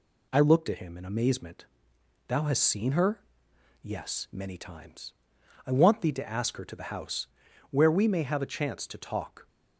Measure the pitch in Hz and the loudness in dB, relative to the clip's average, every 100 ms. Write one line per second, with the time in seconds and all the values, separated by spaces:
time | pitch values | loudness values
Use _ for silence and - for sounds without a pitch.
0 | _ _ _ 139 147 160 - 95 90 87 | _ _ _ 4 6 6 4 -6 -8 -10
1 | 92 107 120 123 85 - - _ _ _ | -6 0 2 0 -4 -16 -20 _ _ _
2 | _ _ - 135 151 139 - 101 117 147 | _ _ -4 -2 0 0 0 0 0 2
3 | 185 220 _ _ _ _ _ _ 104 95 | 0 0 _ _ _ _ _ _ -8 -8
4 | - - - 98 95 90 - 78 76 - | -6 -8 -8 -8 -8 -8 -12 -14 -16 -16
5 | - _ _ _ _ - - 131 180 226 | -18 _ _ _ _ -14 -2 6 6 6
6 | 160 139 117 113 117 - 95 98 - 101 | 0 -2 -4 -4 -4 -8 -12 -10 -8 -8
7 | - - - _ _ - _ 135 160 170 | -8 -10 -10 _ _ -20 _ 4 4 4
8 | 214 185 135 143 139 - 143 95 - - | 2 0 -2 -4 -4 -4 -4 -4 -10 -12
9 | - 107 - - - _ _ | -6 -4 -6 -16 -20 _ _